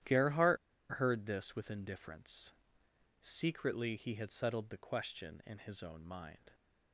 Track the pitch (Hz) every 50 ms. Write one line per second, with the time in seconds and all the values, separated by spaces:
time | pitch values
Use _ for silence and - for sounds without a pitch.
0 | _ - 135 127 135 147 147 160 170 175 170 - _ _ _ _ _ - - -
1 | 135 127 123 113 101 107 104 95 - - - 110 104 - 107 101 98 101 95 -
2 | - - 80 78 - - - - - - - _ _ _ _ _ _ _ _ _
3 | _ _ _ _ - - - - - 165 160 - - 135 - 113 120 117 110 104
4 | - 123 110 101 113 104 - - 131 117 117 113 107 110 110 - - - - 117
5 | 104 - - - 95 80 80 80 - - 110 98 - 107 101 - 90 82 80 80
6 | 80 87 92 90 85 76 80 - _ - - _ _ _ _ _ _ _